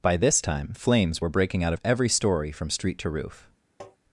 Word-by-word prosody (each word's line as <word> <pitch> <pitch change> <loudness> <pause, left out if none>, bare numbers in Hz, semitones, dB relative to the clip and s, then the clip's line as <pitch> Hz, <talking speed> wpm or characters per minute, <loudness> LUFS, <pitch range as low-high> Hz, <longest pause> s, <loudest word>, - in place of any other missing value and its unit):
By 90 -1 +2
this - - +5
time 75 +6 -5
flames 110 -9 +1
were 85 - -2
breaking 95 +1 0
out 85 0 0
of 85 - -4
every 125 +1 +2
story 90 -9 +1
from 75 +1 -9
street 95 +4 -3
to - - -5
roof. - - -9
90 Hz, 205 wpm, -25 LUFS, 80-105 Hz, -, this